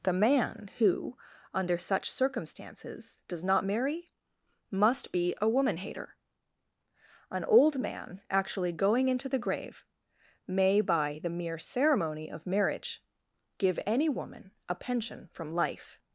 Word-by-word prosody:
The 185 Hz, -, +2 dB
man, 220 Hz, 0 st, +2 dB
who, 220 Hz, +3 st, +2 dB, 0.4 s
under 180 Hz, -2 st, +1 dB
such 190 Hz, +2 st, +1 dB
circumstances, 260 Hz, -, -4 dB
does 175 Hz, -1 st, -5 dB
not 190 Hz, +1 st, +3 dB
marry, 275 Hz, -, -1 dB, 0.6 s
must 215 Hz, +5 st, +2 dB
be 175 Hz, 0 st, +1 dB
a 215 Hz, -, +2 dB
woman 235 Hz, -6 st, +2 dB
hater. 195 Hz, +3 st, -8 dB, 1.2 s
An -, -, -2 dB
old 310 Hz, -, +6 dB
man 195 Hz, -5 st, -6 dB
actually 190 Hz, -2 st, 0 dB
going 215 Hz, +9 st, +3 dB
into 260 Hz, +1 st, 0 dB
the 265 Hz, -, 0 dB
grave, 240 Hz, -, -5 dB, 0.6 s
may, 190 Hz, +2 st, +3 dB
by 155 Hz, -6 st, +1 dB
the 175 Hz, -, -2 dB
mere 170 Hz, -1 st, -4 dB
ceremony 165 Hz, -, +1 dB
of 155 Hz, +3 st, -10 dB
marriage, 195 Hz, +2 st, -1 dB, 0.5 s
give 185 Hz, -3 st, +2 dB
any 250 Hz, +10 st, +2 dB
woman 200 Hz, -8 st, -5 dB, 0.2 s
a 180 Hz, -, 0 dB
pension 235 Hz, 0 st, -4 dB
from 160 Hz, -2 st, -8 dB
life. 170 Hz, 0 st, -2 dB
195 Hz, 135 wpm, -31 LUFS, 175-250 Hz, 1.2 s, old